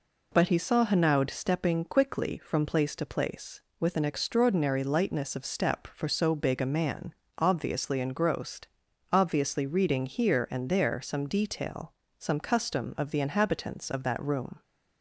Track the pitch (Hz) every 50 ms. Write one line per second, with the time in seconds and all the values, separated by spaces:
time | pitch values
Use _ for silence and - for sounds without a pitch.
0 | _ _ _ _ _ _ - 175 175 - 185 170 - - 240 240 240 208 208 180
1 | 170 156 147 139 139 143 - - - - 180 - - 175 165 165 165 - - 269
2 | 277 269 - - - - - 156 - - - 156 151 - - 160 147 147 - -
3 | 151 _ - - 135 - - - - - - - _ _ _ _ 165 175 - 160
4 | 151 147 147 - - - - 233 240 247 196 175 147 139 135 135 135 139 143 160
5 | 190 - 165 156 135 - - 135 - - - - - 131 131 - _ - - -
6 | - 147 - - 165 160 160 147 - 135 131 - 131 131 143 160 165 143 104 -
7 | - - - _ _ _ _ - 160 180 185 156 - - - - - - 139 131
8 | 127 131 131 160 165 165 139 - - - - - - _ _ _ _ _ _ _
9 | _ _ - 190 190 170 - 147 139 - - 151 139 139 156 190 196 160 143 131
10 | 131 131 - - 240 214 151 123 - - 135 127 127 131 180 196 156 117 - 117
11 | - - - 143 143 139 190 202 214 208 - - 135 - - - - - _ _
12 | _ _ _ _ - - 151 147 - - 240 226 - - - 135 120 131 131 -
13 | 143 147 - 147 139 143 156 208 214 202 - - - - - - - - - 131
14 | 131 127 120 - 135 143 147 135 - - - - _ _ _ _ _ _ _ _